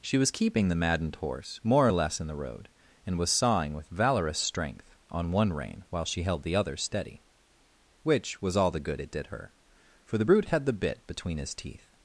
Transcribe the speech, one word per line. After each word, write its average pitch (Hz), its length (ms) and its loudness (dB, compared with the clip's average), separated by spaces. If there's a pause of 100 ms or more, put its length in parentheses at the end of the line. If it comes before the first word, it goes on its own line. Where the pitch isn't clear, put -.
She - 160 0
was 135 140 4
keeping 117 380 2
the 87 60 2
maddened 82 420 2
horse - 460 -8
more 131 240 6
or 110 60 6
less 80 280 0
in 82 60 -4
the 78 100 -6
road, 65 340 -8 (360)
and 90 120 0
was 85 120 2
sawing 90 440 2
with 76 160 -10
valorous 98 480 0
strength - 580 -6 (140)
on 85 200 -2
one 98 220 4
rein 60 380 -6
while 82 160 -2
she - 160 -4
held 87 200 0
the 85 140 0
other 82 200 0
steady. - 460 -6 (800)
Which - 400 0
was 92 160 0
all 92 140 6
the 80 100 -4
good 71 200 -4
it 69 100 -8
did 73 160 -6
her. - 260 -12 (520)
For - 120 -4
the 107 80 2
brute 190 240 6
had 147 200 0
the 139 80 2
bit 92 320 -4
between 80 320 -6
his 69 160 -8
teeth. - 340 -14 (160)